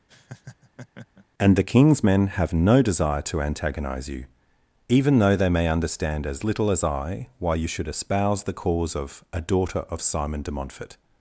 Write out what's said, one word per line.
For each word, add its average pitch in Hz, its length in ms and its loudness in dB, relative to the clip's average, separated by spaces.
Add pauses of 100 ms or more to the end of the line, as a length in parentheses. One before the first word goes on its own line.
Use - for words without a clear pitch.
(1400)
"And 98 160 6
the 95 80 4
King's 139 400 4
men 98 260 4
have 90 240 -2
no 98 280 6
desire 80 420 0
to 76 200 -4
antagonize 71 640 -6
you, 65 160 -10 (640)
even 135 300 4
though 101 180 6
they 92 140 2
may 85 180 2
understand 80 560 -2
as 69 200 -6
little 107 260 -2
as 87 120 -2
I 82 460 -6 (100)
why 85 160 -2
you 82 120 -2
should 80 220 -6
espouse 101 560 -4
the - 120 -8
cause 85 380 -2
of 71 280 -8 (100)
a 82 100 -6
daughter 92 380 0 (100)
of 80 100 -8
Simon 76 400 -4
de 71 100 -8
Montfort." 67 460 -12 (240)